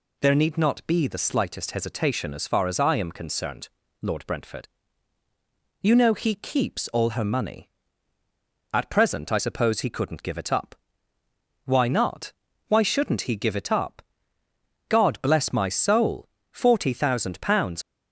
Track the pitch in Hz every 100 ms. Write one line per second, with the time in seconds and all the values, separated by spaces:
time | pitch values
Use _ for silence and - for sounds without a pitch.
0 | _ _ 139 143 156 156 156 - - 175
1 | 131 - - 117 95 - - 101 92 -
2 | 156 - 76 71 - 107 92 92 143 139
3 | 87 - 82 - 76 60 - _ _ _
4 | 104 78 - 80 - 67 - _ _ _
5 | _ _ _ _ _ _ _ _ 196 240
6 | 240 220 226 214 - 294 - - - 117
7 | 117 110 101 127 90 50 - _ _ _
8 | _ _ _ _ _ _ _ 110 - 202
9 | 226 82 73 107 - - 117 110 127 -
10 | 101 80 - 82 - 135 - - _ _
11 | _ _ _ _ _ _ - 131 120 170
12 | 240 - - _ _ _ _ 214 214 -
13 | 285 107 - 107 113 101 - 208 90 -
14 | _ _ _ _ _ _ _ _ _ 226
15 | 185 113 135 151 - 117 95 - - 220
16 | 180 69 - _ _ - 247 233 139 120
17 | 143 123 - 87 - 208 110 82 - _
18 | _